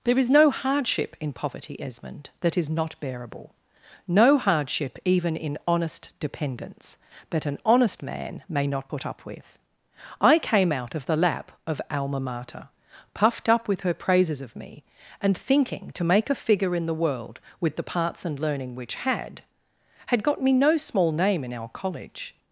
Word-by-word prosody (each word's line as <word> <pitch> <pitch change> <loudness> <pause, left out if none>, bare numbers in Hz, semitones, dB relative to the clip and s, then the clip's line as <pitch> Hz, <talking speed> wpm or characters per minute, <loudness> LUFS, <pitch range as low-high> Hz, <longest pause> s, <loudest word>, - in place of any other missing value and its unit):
"There 245 +1 +3
is 260 -1 +2
no 300 +2 +9
hardship 270 -2 0
in 150 -3 -5
poverty, 140 +2 -7
Esmond, 130 +2 -10
that 170 -2 +1
is 165 -4 0
not 160 0 -3
bearable; 125 -4 -9 0.5
no 230 +11 +7
hardship 150 - 0
even 180 -3 +2
in 150 -2 -5
honest 170 -1 -1
dependence 145 -3 -7 0.4
that 160 -2 -1
an 145 -1 -3
honest 235 -2 +4
man - - -7
may 145 -5 -1
not 135 -1 -3
put 140 -1 -6
up - - -10
with. - - -14 0.6
I 315 - +8
came 200 - +2
out 125 -5 -4
of 150 -5 -6
the 160 - +2
lap 170 -1 0
of 155 -2 -3
Alma 140 -2 -2
Mater, 125 -2 -8 0.5
puffed 225 +2 +2
up 230 0 +4
with 200 -2 -1
her 175 -3 0
praises 180 -6 +2
of 130 -5 -12
me, - - -14 0.4
and 195 -1 +2
thinking 270 +4 0
to 175 - -3
make 205 +9 +3
a 280 - +2
figure 195 -6 +1
in 170 -1 -1
the 165 - -1
world 135 -8 -3 0.2
with 160 -4 -1
the - - -3
parts 170 +1 -3
and 155 -5 -4
learning 140 -5 -3
which 125 -2 -6
had 260 0 -3 0.6
had 240 -4 +1
got 290 0 0
me 265 0 +5
no 295 +5 +5
small 190 - +1
name 175 -1 +1
in 125 0 -7
our 115 0 -8
college. - - -8
165 Hz, 180 wpm, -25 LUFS, 140-215 Hz, 0.6 s, no